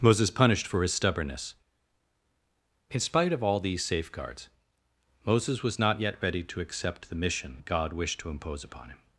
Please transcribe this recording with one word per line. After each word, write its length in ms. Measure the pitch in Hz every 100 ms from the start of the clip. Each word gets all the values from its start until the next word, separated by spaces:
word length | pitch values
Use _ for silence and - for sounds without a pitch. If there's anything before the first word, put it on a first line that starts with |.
MOSES 280 | 120 107 101
PUNISHED 340 | - 127 101
FOR 160 | - 95
HIS 140 | 90
STUBBORNNESS 580 | - 101 85 73 67 - - _ _ _ _ _ _ _ _ _ _ _ _ _
In 100 | 127
spite 320 | - 160 175
of 120 | 156
all 160 | 107 101
these 260 | 95 90
safeguards, 640 | - 85 80 - 64 65 - _ _ _ _ _ _ _
Moses 360 | - 113 131 127
was 160 | 117 -
not 220 | 107 107
yet 180 | 107 -
ready 180 | 92 87
to 180 | 85 -
accept 500 | 85 - 90 - -
the 120 | 82
mission 440 | 87 - 67 64 -
God 260 | 85 80
wished 260 | 85 82 -
to 100 | 85
impose 340 | 76 82 73
upon 240 | - - 62
him. 120 | - _